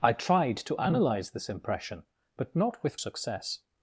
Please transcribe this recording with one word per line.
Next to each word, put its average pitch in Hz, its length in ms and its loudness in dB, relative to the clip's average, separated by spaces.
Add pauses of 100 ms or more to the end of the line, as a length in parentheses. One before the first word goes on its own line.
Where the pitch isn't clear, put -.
I 117 120 6
tried 151 440 2
to - 200 -4
analyze 139 540 2
this - 180 -8
impression, 90 540 -6 (340)
but - 180 -6
not 214 280 0
with - 180 -4
success. - 600 -6 (220)